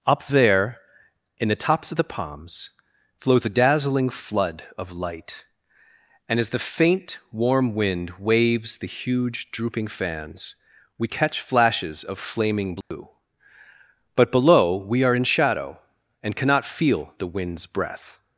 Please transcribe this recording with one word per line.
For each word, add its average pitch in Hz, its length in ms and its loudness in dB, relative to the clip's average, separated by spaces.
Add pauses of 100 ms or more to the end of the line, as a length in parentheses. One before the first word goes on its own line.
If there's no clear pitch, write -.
Up 139 180 2
there, 117 540 4 (580)
in 113 120 -2
the 107 60 2
tops - 360 -2
of 165 60 -4
the 165 100 -2
palms, - 640 -10 (480)
flows 127 260 2
a 113 40 0
dazzling 135 600 2
flood 92 540 -4 (120)
of 92 160 -10
light, 87 540 -10 (800)
and 113 120 2
as 113 100 0
the - 160 -4
faint 175 540 0 (120)
warm 120 440 0
wind 92 420 -2
waves 113 600 2
the 92 80 -8
huge 123 640 -4
drooping 113 380 -4
fans 80 680 -6 (420)
we 117 100 -2
catch - 320 -2
flashes 113 640 2
of 95 140 -8
flaming 104 580 -2
blue; 92 360 -12 (1040)
but 123 160 6
below 127 460 6
we 107 260 -2
are 123 140 4
in 123 80 0
shadow 85 560 0 (420)
and 104 140 -6
cannot 139 280 2
feel 95 540 -2
the 95 80 -4
wind's 87 400 -6
breath. - 540 -8 (180)